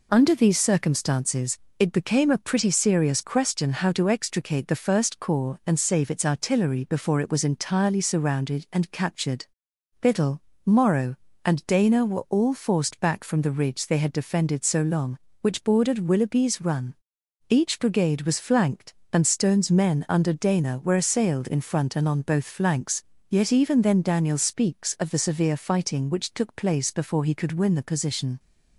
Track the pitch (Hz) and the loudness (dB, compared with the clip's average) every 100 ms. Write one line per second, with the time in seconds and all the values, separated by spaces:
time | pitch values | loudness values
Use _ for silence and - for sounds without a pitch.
0 | _ 214 285 320 220 185 - 190 165 143 | _ 4 6 6 4 4 2 2 2 0
1 | - 135 131 131 127 - - _ 190 175 | 0 -2 -2 -2 -4 -6 -12 _ 0 0
2 | - 233 294 269 - 247 208 - 214 180 | 0 2 2 0 0 0 0 2 2 2
3 | 151 139 - 143 135 - 143 135 185 180 | 2 0 -2 -2 -2 -2 -2 0 -2 0
4 | 185 233 - 185 - 143 - 160 - 196 | 0 0 -2 -6 -4 -4 -2 -4 0 0
5 | 226 - - 147 131 - - 165 - 170 | 0 -6 -4 -2 -2 -6 -2 -2 0 0
6 | 143 156 156 143 - 254 160 131 131 156 | -2 -2 -2 -2 -2 0 0 -2 -4 -4
7 | - 147 143 151 147 147 - 190 196 196 | 0 -2 0 0 0 -2 -2 0 0 0
8 | 180 175 147 135 135 143 - 180 170 - | -2 -2 0 -2 -2 -6 -4 -4 -4 -4
9 | 180 - - 127 - _ _ _ _ _ | -6 -4 -6 -6 -10 _ _ _ _ _
10 | 247 233 143 143 - _ - 214 247 147 | 0 2 -2 -2 -12 _ 2 4 4 2
11 | 127 131 - _ - 160 - 185 214 233 | -2 -8 -16 _ -2 -2 0 2 4 2
12 | 226 190 - 196 240 269 - 175 147 - | 0 -4 -2 0 0 -2 -2 0 -2 -2
13 | 170 - - 156 147 139 143 - - 151 | -2 -2 -4 -2 -2 0 -2 -4 -2 -2
14 | 151 147 - 170 160 147 - 160 156 165 | 0 -4 -4 -2 -2 -2 -2 0 0 -2
15 | 131 127 - _ 214 196 - 214 233 233 | -4 -8 -16 _ -4 -2 0 2 2 0
16 | 175 190 226 254 254 - 175 143 127 - | 0 0 2 0 0 -2 -2 -4 -6 -12
17 | _ _ _ _ _ 247 320 - 233 208 | _ _ _ _ _ 2 2 -2 0 2
18 | 170 143 147 - - 247 160 - - _ | 0 0 -2 -4 0 2 2 -2 -12 _
19 | - 175 156 - 196 196 185 180 196 147 | -2 2 2 2 2 2 4 4 4 0
20 | - 175 170 160 196 190 135 127 180 185 | 0 0 2 0 0 2 0 -2 0 0
21 | 175 240 214 135 127 147 - 160 135 151 | 0 0 0 0 -2 -4 -2 -2 0 0
22 | 151 147 143 151 - - 190 139 - - | 0 0 0 -2 -2 -2 0 0 -4 -8
23 | _ - _ 196 208 254 285 269 208 202 | _ -20 _ 0 2 2 4 2 4 2
24 | 175 170 156 151 - - 220 - - - | 2 0 0 0 -2 0 -2 -2 -8 -4
25 | 165 160 - 156 160 151 - 185 175 143 | -2 -2 -2 0 0 0 -2 -2 0 -4
26 | 135 180 - - 220 - 196 151 - - | -2 -4 -6 -6 -6 -4 -2 -2 -2 -4
27 | 151 160 147 151 156 165 202 160 - 156 | -4 -2 -2 -2 -4 -2 0 0 -2 -4
28 | 151 - 131 127 _ _ _ | -2 -4 -6 -6 _ _ _